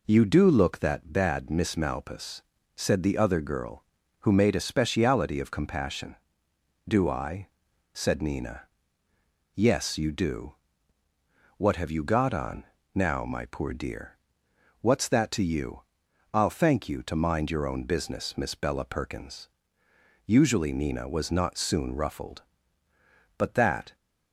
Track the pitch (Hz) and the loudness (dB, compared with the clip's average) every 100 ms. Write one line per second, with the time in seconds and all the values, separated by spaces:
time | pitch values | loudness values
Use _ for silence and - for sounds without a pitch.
0 | - 110 107 160 196 127 87 - 78 69 | 6 4 6 8 8 8 4 2 -2 -2
1 | - 90 90 69 65 80 87 - 76 62 | -2 0 0 -2 -2 -2 0 -2 -4 -4
2 | - - - - _ _ _ - - 98 | -10 -14 -14 -16 _ _ _ -8 0 2
3 | 92 90 104 87 73 69 58 60 _ _ | 2 2 2 2 0 -6 -6 -12 _ _
4 | _ _ - 98 101 95 - - 117 - | _ _ 4 6 4 2 -2 0 0 2
5 | 117 131 73 71 67 - 76 - 69 - | 2 2 0 -4 -6 -6 -6 -6 -6 -8
6 | - - _ _ _ _ _ _ - 104 | -12 -18 _ _ _ _ _ _ 0 2
7 | 82 64 71 92 92 _ _ _ _ - | 2 -2 -6 -8 -12 _ _ _ _ -6
8 | - 76 76 67 60 58 - _ _ _ | -2 0 -2 -4 -8 -12 -18 _ _ _
9 | _ _ _ _ _ - 113 76 - - | _ _ _ _ _ 0 2 2 -4 -4
10 | 78 73 87 58 65 _ _ _ _ _ | -4 -2 -4 -4 -10 _ _ _ _ _
11 | _ _ _ _ _ _ 101 90 80 80 | _ _ _ _ _ _ 0 0 -4 -4
12 | 73 113 131 82 58 50 - _ _ 95 | 0 2 2 -2 -6 -10 -16 _ _ 0
13 | 90 69 60 62 60 - 69 64 67 55 | 0 0 -4 -8 -10 -6 -6 -4 -8 -8
14 | - _ _ _ _ _ _ _ 107 139 | -14 _ _ _ _ _ _ _ 0 0
15 | - 120 110 - 90 78 62 - _ _ | 2 0 0 0 0 0 -4 -10 _ _
16 | _ _ _ 107 101 - 165 131 - 67 | _ _ _ 0 0 2 2 2 0 -6
17 | - 80 85 80 76 78 69 65 64 82 | -4 0 0 0 -2 -2 -2 -4 -2 -2
18 | - - - - 67 - 76 69 65 80 | -2 -10 -8 -6 -8 -4 -4 -4 -6 -6
19 | 67 - 69 - - _ _ _ _ _ | -6 -10 -14 -18 -20 _ _ _ _ _
20 | _ _ - 117 151 110 76 65 73 62 | _ _ 4 6 6 2 0 -2 -2 -4
21 | 64 80 73 87 90 - - 87 64 65 | -4 -4 0 0 0 -4 -2 -2 -2 -4
22 | 73 - - - _ _ _ _ _ _ | -6 -6 -14 -14 _ _ _ _ _ _
23 | _ _ _ _ 101 - 110 58 - _ | _ _ _ _ -2 2 2 2 -8 _
24 | _ _ _ | _ _ _